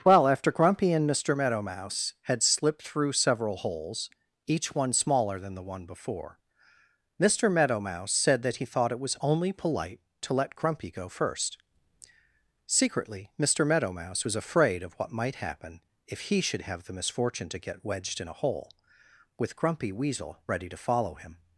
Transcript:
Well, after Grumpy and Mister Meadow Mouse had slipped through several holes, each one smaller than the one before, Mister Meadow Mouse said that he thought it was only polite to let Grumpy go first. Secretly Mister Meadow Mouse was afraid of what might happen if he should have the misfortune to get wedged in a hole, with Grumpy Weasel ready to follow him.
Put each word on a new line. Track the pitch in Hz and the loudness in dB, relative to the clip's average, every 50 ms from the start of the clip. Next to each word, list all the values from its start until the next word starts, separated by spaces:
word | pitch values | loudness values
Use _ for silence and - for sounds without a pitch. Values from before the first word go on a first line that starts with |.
| - | 10
Well, | 185 190 180 135 | 10 8 10 8
after | 135 135 - - 156 | 6 4 4 2 0
Grumpy | - - 160 175 202 - 202 180 170 | 4 6 4 4 6 4 2 2 4
and | 156 151 | 4 4
Mister | 147 139 - - - 143 | 2 2 0 0 0 0
Meadow | 139 139 127 117 107 | 2 2 0 0 -2
Mouse | 104 95 92 95 95 98 - - - - - _ _ | -2 -6 -8 -8 -10 -8 -6 -6 -6 -6 -8 _ _
had | - 127 113 | -2 0 2
slipped | - 139 - - - 135 - - | 2 2 2 4 2 0 0 0
through | - - - 151 147 143 131 | -14 -6 -2 0 0 2 2
several | - - 143 120 110 117 107 98 | 2 4 2 2 2 0 -2 -2
holes, | 92 - 107 85 80 78 85 110 - - - - _ _ _ _ _ _ | -2 -4 -4 -4 -4 -6 -8 -8 -8 -10 -12 -14 _ _ _ _ _ _
each | - 156 160 - - - | -2 0 0 -2 -4 -2
one | 147 135 127 120 | -2 0 0 0
smaller | - - 151 143 131 113 101 98 92 | 0 2 2 2 2 2 0 -4 -6
than | 95 98 95 | -8 -10 -10
the | 92 | -10
one | 92 95 92 92 90 | -10 -10 -10 -10 -10
before, | 82 85 - - - 107 85 78 - - _ _ _ _ _ _ _ _ _ _ _ _ _ _ _ _ - | -12 -14 -10 -8 -6 -6 -6 -8 -12 -16 _ _ _ _ _ _ _ _ _ _ _ _ _ _ _ _ 2
Mister | 165 208 - - - 214 | 4 4 4 4 2 4
Meadow | 180 165 151 127 120 107 | 6 6 6 6 4 0
Mouse | 101 98 87 87 95 101 | 0 -4 -6 -6 -4 -2
said | - - - 156 139 120 | 0 2 4 4 4 4
that | 120 127 117 | 2 -2 -2
he | - 127 | -2 -8
thought | - - 131 120 117 | -4 0 0 0 0
it | 120 120 | 0 -4
was | 135 131 - - | -4 -6 -4 -2
only | - 156 151 165 175 190 | 2 2 2 2 0 -2
polite | 196 - - 170 143 92 82 87 - - _ _ _ _ | -4 -2 -2 -2 0 0 -2 -6 -10 -16 _ _ _ _
to | - - 135 | -4 -2 0
let | 127 139 - - | 0 0 -2 -4
Grumpy | - - 160 156 - - 87 | -2 -2 -2 -2 -2 -8 -10
go | - 92 90 104 | -8 -8 -10 -10
first. | - - - 110 - - - - - _ _ _ _ _ _ _ _ _ - - _ _ _ _ _ _ _ _ _ _ _ | -4 -2 -2 -2 -2 -4 -6 -8 -8 _ _ _ _ _ _ _ _ _ -20 -20 _ _ _ _ _ _ _ _ _ _ _
Secretly | - - - 269 240 - - - - 107 95 107 - _ | -2 0 2 2 2 0 -4 -6 -6 -12 -12 -14 -14 _
Mister | - 147 143 - - 156 | 0 0 2 2 2 2
Meadow | 147 160 165 127 95 | 2 2 2 0 -2
Mouse | 90 87 82 90 92 - | -4 -8 -10 -8 -6 -4
was | - 117 98 | -4 -2 -2
afraid | 107 - - - 170 156 117 92 85 | -4 -6 0 4 4 4 4 2 -2
of | 90 87 - - | -6 -10 -6 -8
what | 107 - | -8 -6
might | - 113 117 131 - | -4 -4 -4 -4 -4
happen | - - 82 76 _ - 82 85 87 _ _ _ _ _ | -6 -6 -8 -8 _ -12 -14 -14 -16 _ _ _ _ _
if | - - - - - | -14 -12 -12 -2 0
he | 202 190 | 0 0
should | - - - 95 | 2 0 -4 -4
have | 85 98 92 85 - | -6 -8 -8 -8 -8
the | - 92 | -10 -8
misfortune | 92 90 - - - 120 123 - - - 78 | -6 -6 -4 -2 -2 -2 -2 -2 -6 -8 -8
to | - 90 | -8 -8
get | - 98 90 - - | -8 -10 -10 -8 -6
wedged | 107 98 95 92 - - - | -6 -6 -4 -6 -8 -8 -8
in | - | -8
a | 80 78 | -10 -6
hole, | - - 139 101 73 - - - _ _ _ _ _ _ _ - _ - _ _ | -2 -2 -2 -2 -2 -8 -12 -20 _ _ _ _ _ _ _ -20 _ -20 _ _
with | - 120 - - | -6 -6 -6 -2
Grumpy | - - 160 165 - - 104 | -2 0 0 0 -2 -6 -6
Weasel | 95 110 139 147 123 - 85 76 85 _ _ | -4 -4 -4 -4 -4 -4 -8 -10 -12 _ _
ready | - 101 87 90 87 | -4 -4 -4 -4 -8
to | 90 | -12
follow | - - - 120 120 113 87 76 | -6 -2 0 2 2 0 -2 -6
him. | - - 85 85 - _ _ _ | -12 -16 -18 -20 -20 _ _ _